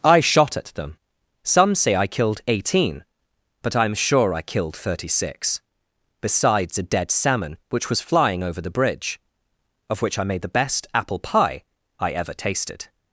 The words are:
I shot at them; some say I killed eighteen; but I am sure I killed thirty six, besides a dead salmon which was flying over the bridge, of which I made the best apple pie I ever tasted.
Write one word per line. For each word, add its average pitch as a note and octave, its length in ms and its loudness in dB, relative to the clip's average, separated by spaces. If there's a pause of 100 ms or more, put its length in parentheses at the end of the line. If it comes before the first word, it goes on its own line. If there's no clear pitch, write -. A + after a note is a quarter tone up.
I E3 160 8
shot D3+ 380 2
at - 160 -10
them; D2 240 -10 (460)
some G3 320 4
say A#2 200 2
I G2 120 2
killed G#2+ 400 -2
eighteen; G#2+ 560 0 (600)
but B2 120 -4
I A#2 100 4
am G#2+ 100 -2
sure A2 380 2
I D#2+ 100 -4
killed E2 340 -4
thirty F2 320 -6
six, - 500 -2 (640)
besides G#2 580 2
a F#2+ 40 -2
dead F2+ 280 -2
salmon G2 460 0 (120)
which - 200 -4
was - 200 -2
flying A#2+ 320 2
over F2 200 -4
the F2 180 -4
bridge, G#2+ 400 -2 (720)
of G#2+ 120 -4
which A2 160 -2
I G2+ 60 -2
made F#2+ 200 -2
the F2+ 140 -4
best C3+ 380 0
apple G#2+ 240 -2
pie - 440 0 (360)
I F2 140 -2
ever E2 200 -4
tasted. - 540 -6 (260)